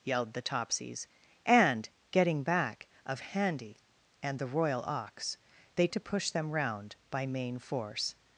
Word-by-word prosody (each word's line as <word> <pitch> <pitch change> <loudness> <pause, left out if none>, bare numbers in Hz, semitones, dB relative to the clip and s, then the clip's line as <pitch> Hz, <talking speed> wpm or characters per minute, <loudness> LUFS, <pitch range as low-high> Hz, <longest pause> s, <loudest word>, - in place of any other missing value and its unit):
yelled 125 -4 0
the 125 - -4
Topsies. - - -2 0.4
And 170 - +7 0.2
getting 170 -6 +4
back 175 +4 +1 0.2
of 135 -1 -4
Handy 150 - -2 0.4
and 140 -2 -3
the 140 - -2
Royal 140 -3 +1
Ox, - - -4 0.4
they 175 0 +5
to 220 - 0
push 200 -2 -1
them 155 -2 -2
round 110 -9 -2
by 135 -1 -2
main 130 -2 -4
force. 120 -4 -3
135 Hz, 145 wpm, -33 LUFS, 120-165 Hz, 0.4 s, And